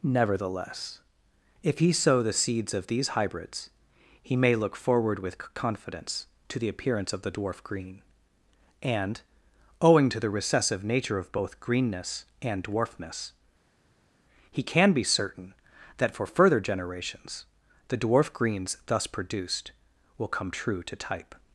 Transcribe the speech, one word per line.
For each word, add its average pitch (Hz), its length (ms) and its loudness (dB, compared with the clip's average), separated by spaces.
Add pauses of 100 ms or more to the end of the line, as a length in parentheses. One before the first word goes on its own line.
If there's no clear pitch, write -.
"Nevertheless, 101 960 0 (600)
if 147 160 0
he 170 140 4
sow 135 320 4
the 110 100 0
seeds 117 400 0
of 95 140 -4
these 120 220 -2
hybrids - 600 -4 (500)
he - 160 -4
may 123 200 6
look 107 200 -2
forward 113 440 2
with 92 180 -8
confidence - 880 -6 (240)
to - 80 -8
the 113 120 -2
appearance 104 440 -2
of 98 80 -8
the 101 100 -4
dwarf 98 300 -6
green. 95 400 -10 (800)
And 107 400 -2 (580)
owing 160 300 8
to 110 100 -2
the 110 100 0
recessive 101 540 0
nature 110 360 0
of 87 120 -8
both - 280 -4
greenness 120 680 -2 (160)
and 101 220 -4
dwarfness, - 680 -6 (1160)
he - 120 -4
can 185 300 4
be 123 120 2
certain 95 500 -4 (420)
that 117 180 0
for 104 120 -4
further 170 340 6
generations 90 840 -8 (420)
the 127 80 -2
dwarf 120 360 4
greens 101 440 -2 (100)
thus 110 220 0
produced - 640 -6 (460)
will 110 100 -4
come 92 240 -4
true 95 320 -4
to - 100 -12
type. - 400 -8 (200)